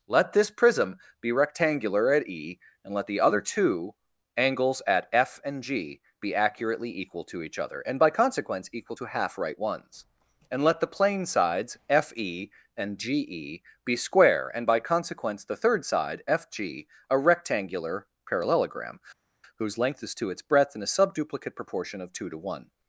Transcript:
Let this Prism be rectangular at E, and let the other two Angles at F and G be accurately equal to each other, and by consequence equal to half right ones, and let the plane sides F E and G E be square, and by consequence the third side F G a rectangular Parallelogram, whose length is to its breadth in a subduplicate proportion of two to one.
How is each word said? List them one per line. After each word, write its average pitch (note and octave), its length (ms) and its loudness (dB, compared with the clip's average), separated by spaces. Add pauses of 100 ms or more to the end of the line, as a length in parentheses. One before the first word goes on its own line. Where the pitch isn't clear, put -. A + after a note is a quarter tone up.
Let D3+ 260 4
this G#3 180 4
Prism A2 460 4 (240)
be - 100 -2
rectangular B2+ 800 2
at D3 140 2
E, E2+ 320 -10 (240)
and G2 100 -10
let G2+ 140 -2
the G2+ 120 -2
other E3+ 220 4
two G#2+ 540 0 (420)
Angles C3 500 2
at F#2 260 2
F B2 300 2
and C#3+ 180 -6
G G2+ 400 -6 (180)
be G2+ 140 -6
accurately A2 640 -2
equal F2 300 -8
to F2+ 160 -8
each D#2+ 180 -8
other, C#2+ 220 -6
and B2+ 180 -6
by D#3 100 4
consequence D3 640 -2
equal A#2 240 -10
to B2+ 100 -10
half G#2+ 320 -4
right D#2+ 200 -4
ones, - 480 -8 (460)
and C3 120 -2
let D#3+ 180 2
the E3 60 0
plane G3 380 0
sides F#2 520 0 (120)
F C#3+ 260 2
E F#2+ 360 -6 (260)
and G2+ 220 -6
G B2 220 -2
E D#2+ 420 -10 (220)
be A#2+ 120 0
square, F2+ 560 4
and A#2 120 -6
by A2+ 140 4
consequence B2 640 -4
the G#2 140 -6
third A3 260 2
side D#2+ 440 -2
F - 220 -2
G D2+ 380 -10 (220)
a C3+ 80 4
rectangular G2+ 920 0 (220)
Parallelogram, F2+ 680 -2 (580)
whose G#2+ 200 -4
length B2+ 260 -2
is G#2 100 -10
to G2+ 160 -4
its - 120 -8
breadth C#3+ 340 4
in G#2+ 60 -6
a - 100 -2
subduplicate D#3 640 0
proportion G2 460 -6
of F2+ 100 -12
two G2 160 -8
to D#2+ 80 -8
one. D#2+ 340 -8 (180)